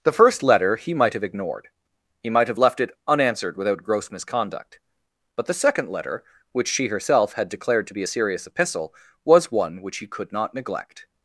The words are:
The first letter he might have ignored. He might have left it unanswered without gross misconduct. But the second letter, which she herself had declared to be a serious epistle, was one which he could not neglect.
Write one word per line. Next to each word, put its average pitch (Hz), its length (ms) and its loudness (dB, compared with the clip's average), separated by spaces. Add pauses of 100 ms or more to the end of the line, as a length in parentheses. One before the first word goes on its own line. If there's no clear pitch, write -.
The 156 80 4
first 233 300 6
letter 107 360 4
he 170 180 -8
might 123 180 2
have 101 100 -4
ignored. 95 440 -6 (560)
He 117 80 -6
might 117 160 4
have 113 120 -6
left 123 220 4
it 120 120 -2 (160)
unanswered 120 500 0
without 95 260 -2
gross 104 280 -2
misconduct. 98 680 -8 (560)
But - 120 -4
the 180 60 -4
second 185 360 0
letter, 85 340 -8 (300)
which 123 160 -2
she 135 180 -2
herself 104 460 2
had 98 180 -4
declared 110 380 -2
to 98 80 -18
be 98 80 -4
a 92 40 -4
serious 101 400 -4
epistle, 98 480 -4 (300)
was 165 280 6
one 92 300 -2
which 95 160 -10
he 101 100 -12
could - 260 -10
not 107 200 -4
neglect. - 520 -10 (180)